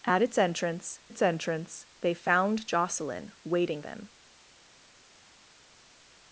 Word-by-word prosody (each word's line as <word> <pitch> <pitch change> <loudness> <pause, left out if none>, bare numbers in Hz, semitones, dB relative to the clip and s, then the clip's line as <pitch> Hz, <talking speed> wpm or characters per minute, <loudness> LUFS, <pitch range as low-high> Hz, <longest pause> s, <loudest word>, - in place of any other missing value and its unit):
At 185 +4 +4
its 240 +1 0
entrance 175 -2 0
its 230 +1 -14
entrance 165 -3 0
they 175 -1 +1
found 185 +6 +3
Jocelyn 170 - -1
waiting 170 -2 0
them. 215 +6 -13
175 Hz, 95 wpm, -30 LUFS, 170-205 Hz, -, At